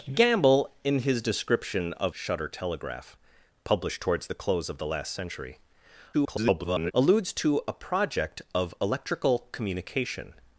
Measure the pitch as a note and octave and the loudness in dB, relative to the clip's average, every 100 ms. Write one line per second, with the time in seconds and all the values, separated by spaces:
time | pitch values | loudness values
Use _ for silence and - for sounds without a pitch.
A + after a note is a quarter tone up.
0 | - C3+ A#3+ A3+ C#3 C3+ - _ C#3 C#3 | -2 4 4 6 6 6 4 _ -2 0
1 | B2 B2 A#2 G#2 - A#2 - G2 E2+ - | 0 0 0 -4 0 0 2 -2 -2 -2
2 | F#2 - - E2 D#2 - F2+ D#2 C2 B1 | -4 -4 -4 -4 -4 -6 -6 -4 -6 -10
3 | - - _ _ _ _ - G2+ E2+ - | -14 -20 _ _ _ _ 0 0 0 -2
4 | - E2+ - - - F2+ D#2+ D2+ D2+ D#2 | 0 0 -2 -6 0 0 -2 -6 -4 -4
5 | - - F2+ - C2 - _ _ _ - | -6 -8 -8 -8 -12 -14 _ _ _ -20
6 | - D3 C#3 G#2+ A2+ F2+ F2 F2+ E2 B2+ | -4 -2 0 2 2 2 0 0 2 4
7 | C#3+ G#3+ F#3 - D#3 C#3+ - - - F#3 | 6 4 2 -2 0 0 -2 -8 -4 -2
8 | G3+ F2+ D#2 - - F2+ F2+ - G2+ B2+ | 0 -2 -4 -8 -4 -2 -2 -2 -2 -2
9 | - - C#3 B2 - - G#2 F2+ - C3+ | -4 0 2 0 -2 -6 -4 -4 -4 -4
10 | B2 - - - - | -4 -8 -12 -16 -20